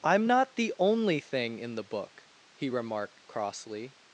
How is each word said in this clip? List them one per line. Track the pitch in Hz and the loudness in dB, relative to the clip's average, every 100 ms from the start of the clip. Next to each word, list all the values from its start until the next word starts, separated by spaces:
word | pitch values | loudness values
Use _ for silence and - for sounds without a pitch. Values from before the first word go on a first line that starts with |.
"I'm | 151 196 226 | 4 4 6
not | 247 262 | 4 2
the | - 226 - | 0 -4 2
only | 190 226 214 151 | 2 4 2 0
thing | - 135 117 113 | -2 -2 -2 -4
in | 120 | -6
the | 110 | -8
book," | 101 107 - - - - - | -6 -6 -6 -16 -20 -20 -20
he | - 139 | -8 -4
remarked, | 123 113 107 104 - - | -2 -2 -6 -6 -10 -10
crossly. | 117 101 - 113 107 127 - - | -4 -4 -6 -10 -10 -10 -16 -20